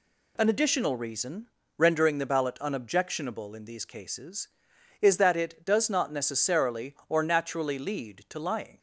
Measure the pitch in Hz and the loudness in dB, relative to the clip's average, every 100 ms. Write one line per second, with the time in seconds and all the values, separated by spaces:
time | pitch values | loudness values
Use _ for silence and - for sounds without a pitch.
0 | _ _ _ - 214 190 294 277 180 123 | _ _ _ 0 2 4 0 2 0 -2
1 | 117 110 127 185 233 _ _ - 165 160 | -4 -6 -8 -10 -14 _ _ 2 4 6
2 | 160 147 131 135 127 - 147 135 117 175 | 2 2 0 2 0 -2 -4 -4 0 -2
3 | 180 - 135 110 104 110 107 117 - 113 | 0 -6 -6 -8 -10 -12 -12 -12 -12 -12
4 | 92 - 139 202 - _ _ _ _ _ | -12 -12 -10 -12 -12 _ _ _ _ _
5 | 202 185 190 165 165 - - 214 220 190 | 4 6 4 4 -4 -6 0 2 2 -2
6 | 156 147 139 139 - 170 127 113 131 - | -2 -2 -2 -2 2 2 2 -2 -8 -12
7 | _ 156 160 170 165 165 151 139 135 208 | _ 0 2 0 0 -4 -2 -2 -4 -6
8 | 113 98 - 156 160 214 - - | -8 -14 -12 -8 -4 -4 -6 -16